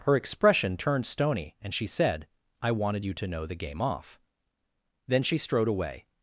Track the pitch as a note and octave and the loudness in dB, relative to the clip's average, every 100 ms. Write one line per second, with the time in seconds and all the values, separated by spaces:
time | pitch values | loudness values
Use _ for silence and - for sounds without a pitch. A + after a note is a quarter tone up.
0 | - C#3 - - G#3+ - G2 F2+ - C#3 | 4 4 2 4 4 6 0 -2 0 0
1 | A#2 - D3 A#2 D2+ _ G2+ - A2 - | 0 0 0 -2 -6 _ -8 -4 0 2
2 | D#3 D#2+ - _ _ _ A#2+ A2+ G#2 G#2 | 2 0 -8 _ _ _ -2 0 0 -2
3 | G2 F#2 F#2+ D#2+ D#2+ E2+ D2+ D2 B2+ C#2+ | -4 -4 -4 -4 -6 -8 -8 -4 -4 -4
4 | - - _ _ _ _ _ _ _ _ | -10 -20 _ _ _ _ _ _ _ _
5 | - B2+ C3 D#3+ - B2 A2 G2 D#2+ B1 | 0 0 2 0 0 2 2 0 -4 -8
6 | _ _ | _ _